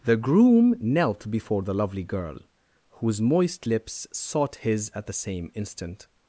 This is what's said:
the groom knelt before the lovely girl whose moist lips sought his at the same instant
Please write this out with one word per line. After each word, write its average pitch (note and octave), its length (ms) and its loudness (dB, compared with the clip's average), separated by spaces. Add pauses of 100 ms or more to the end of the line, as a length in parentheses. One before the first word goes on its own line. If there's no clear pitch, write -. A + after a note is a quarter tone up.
the A#2 140 4
groom A#3 600 6
knelt A#2+ 500 0
before G#2+ 320 -2
the F#2+ 140 -4
lovely G2 280 -2
girl E2+ 360 -6 (600)
whose A2 200 0
moist E3+ 460 0
lips - 480 -4
sought - 420 -4
his A2 400 -2
at G#2+ 140 -10
the G2 60 -10
same F2+ 420 -8
instant G2 540 -10 (200)